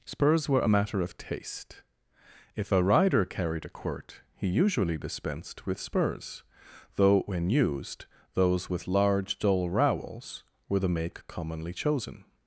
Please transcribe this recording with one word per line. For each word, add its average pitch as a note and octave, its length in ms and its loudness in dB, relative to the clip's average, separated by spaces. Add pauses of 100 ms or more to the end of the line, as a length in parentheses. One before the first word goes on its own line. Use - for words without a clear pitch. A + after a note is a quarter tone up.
Spurs D3+ 440 0
were C3+ 120 4
a - 80 2
matter G2+ 340 2
of - 160 -4
taste. - 680 -10 (720)
If G#2+ 160 -2
a F#2 120 4
rider B2 420 4
carried E2 400 -4
a - 40 -12
quirt, - 520 -8 (140)
he G2 120 -2
usually F#2+ 500 2
dispensed - 680 -8
with F#2 140 -2
spurs, - 640 -4 (520)
though, G2 260 6
when F2 280 -2
used, F2+ 560 -2 (280)
those F#2 360 2
with F2 180 -2
large, G2 520 2
dull F#2 320 0
rowels G#2+ 720 -4 (260)
were G2 100 2
the F#2 100 2
make E2+ 360 -2
commonly E2 480 -6
chosen. - 520 -4 (200)